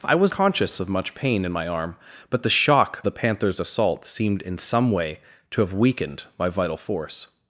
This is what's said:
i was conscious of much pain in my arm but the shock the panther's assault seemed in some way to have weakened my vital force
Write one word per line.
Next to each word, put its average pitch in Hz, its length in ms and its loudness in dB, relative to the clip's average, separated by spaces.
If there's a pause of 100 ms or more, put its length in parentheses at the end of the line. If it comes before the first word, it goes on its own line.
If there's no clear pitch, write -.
i - 120 2
was 185 180 4
conscious 190 480 0
of 92 100 -2
much 95 240 -2
pain 113 320 0
in 90 60 -2
my 82 160 -2
arm 85 300 -4 (320)
but 120 140 -2
the 117 60 0
shock - 540 2
the 101 80 0
panther's 104 500 0
assault 92 440 0
seemed 101 380 -2
in 92 140 -6
some 120 340 2
way 82 300 -2 (300)
to - 100 0
have 92 120 2
weakened 98 520 0 (140)
my 90 100 2
vital 87 280 0
force - 520 -6 (200)